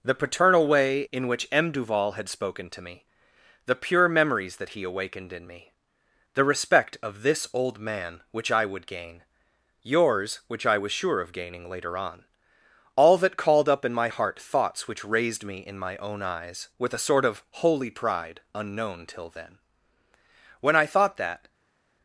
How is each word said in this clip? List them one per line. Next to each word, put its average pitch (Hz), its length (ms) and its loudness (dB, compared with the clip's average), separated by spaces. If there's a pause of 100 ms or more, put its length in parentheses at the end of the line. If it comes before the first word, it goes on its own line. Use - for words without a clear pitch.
The 127 120 2
paternal 175 500 4
way 139 460 2
in 127 160 -4
which 120 240 -2
M. 160 200 2
Duval 107 420 0
had 101 140 -8
spoken 95 440 -6
to - 100 -14
me; 87 240 -16 (640)
the 127 80 2
pure 175 340 4
memories 135 460 2
that 95 140 -10
he 104 120 -10
awakened 92 500 -6
in 87 160 -14
me; 87 280 -20 (640)
the 139 80 4
respect 139 580 2
of 104 200 -8
this 151 300 0
old 127 260 -2
man, 98 440 -8 (100)
which 113 180 -6
I 110 140 2
would 95 220 -6
gain; 85 380 -14 (580)
yours, 120 680 0
which 117 180 -8
I 107 120 4
was 101 120 -4
sure 151 300 -2
of 85 140 -8
gaining 87 340 -12
later 90 300 -8
on: 90 260 -8 (720)
all 165 220 10
that 185 180 0
called 151 320 4
up 139 160 2
in 120 80 -2
my 117 160 0
heart 110 340 -2
thoughts - 480 -2
which - 160 -10
raised 113 400 0
me 98 220 -10
in 98 140 -12
my 92 180 -8
own 101 240 -8
eyes 87 460 -8 (100)
with - 160 -2
a - 80 -6
sort 139 240 2
of 107 180 -2 (200)
holy 147 260 2
pride, 87 520 -6 (120)
unknown 101 540 -8
till 85 240 -14
then. 82 260 -18 (1040)
When 147 140 2
I 151 100 6
thought 196 320 2
that 87 300 -8 (580)